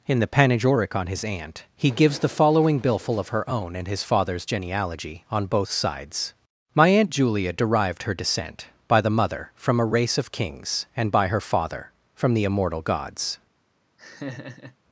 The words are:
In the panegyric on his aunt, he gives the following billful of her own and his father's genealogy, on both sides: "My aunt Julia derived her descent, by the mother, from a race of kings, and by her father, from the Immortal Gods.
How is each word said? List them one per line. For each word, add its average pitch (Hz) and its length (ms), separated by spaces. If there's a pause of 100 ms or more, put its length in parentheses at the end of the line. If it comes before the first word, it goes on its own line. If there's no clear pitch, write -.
In 131 120
the 107 80
panegyric 127 680
on 92 120
his 92 160
aunt, 87 420 (100)
he 139 160
gives 147 280
the 147 100
following 156 520
billful 113 380
of 95 100
her 110 180
own 95 280
and 90 120
his 98 140
father's 95 460
genealogy, 87 880
on 104 140
both 101 240
sides: 73 640 (400)
"My 160 160
aunt 202 180
Julia 104 460
derived 107 480
her 104 120
descent, - 520 (220)
by 113 120
the 104 100
mother, 104 460
from 120 240
a 117 60
race 117 320
of 135 140
kings, - 540 (120)
and 110 120
by 101 180
her 101 120
father, - 540 (200)
from 127 200
the 110 100
Immortal 92 380
Gods. - 580 (1500)